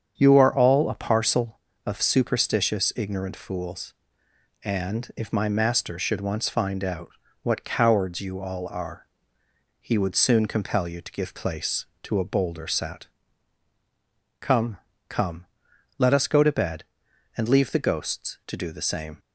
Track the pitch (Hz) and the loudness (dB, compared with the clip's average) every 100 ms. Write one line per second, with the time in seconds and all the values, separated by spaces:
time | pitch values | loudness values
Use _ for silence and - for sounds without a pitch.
0 | _ _ 139 139 131 131 127 139 160 110 | _ _ 8 10 8 6 4 6 2 -4
1 | - 110 113 127 117 - _ _ - 104 | 2 2 4 0 -2 -8 _ _ -6 -4
2 | - 135 123 117 - 104 - 104 - - | 0 0 2 -2 0 0 0 -2 -2 -4
3 | 101 98 95 90 - 92 90 85 - _ | -4 -4 -4 -8 -6 -6 -4 -8 -14 _
4 | _ _ _ _ _ _ 104 98 90 110 | _ _ _ _ _ _ -4 -2 -2 -6
5 | - - 117 104 107 104 113 120 - 87 | -8 -10 -4 -2 0 0 0 0 -4 -6
6 | - 98 98 107 - - 98 98 95 85 | -4 -2 -2 -4 -2 -2 -2 -2 -4 -4
7 | 85 _ _ _ 123 110 - - 117 107 | -10 _ _ _ -4 -2 -4 2 4 4
8 | 95 87 95 92 95 92 92 90 82 82 | 0 -6 -6 -6 -6 -6 -6 -6 -6 -10
9 | _ _ _ _ _ _ _ _ - 110 | _ _ _ _ _ _ _ _ -2 0
10 | 98 - - 113 107 110 98 104 87 85 | 2 0 2 4 2 -2 -2 -2 -2 -8
11 | - - 92 - 95 80 - - - _ | -10 -6 -6 -4 -4 -4 -6 -8 -10 _
12 | - 104 92 107 90 82 80 - 80 82 | -4 -2 0 -2 -2 -6 -6 -6 -6 -10
13 | - _ _ _ _ _ _ _ _ _ | -18 _ _ _ _ _ _ _ _ _
14 | _ _ _ _ - 123 117 101 _ _ | _ _ _ _ 0 2 2 -8 _ _
15 | _ - 92 85 - _ _ _ _ _ | _ -4 -4 -6 -16 _ _ _ _ _
16 | 127 139 - 147 151 143 87 80 - _ | 2 2 2 2 4 2 -4 -4 -14 _
17 | _ _ _ - 113 135 135 151 - 80 | _ _ _ -4 2 4 4 0 0 -2
18 | - - - - - 101 87 87 - 85 | -6 -10 -12 -16 -12 -6 -6 -6 -6 -6
19 | 78 85 _ | -8 -12 _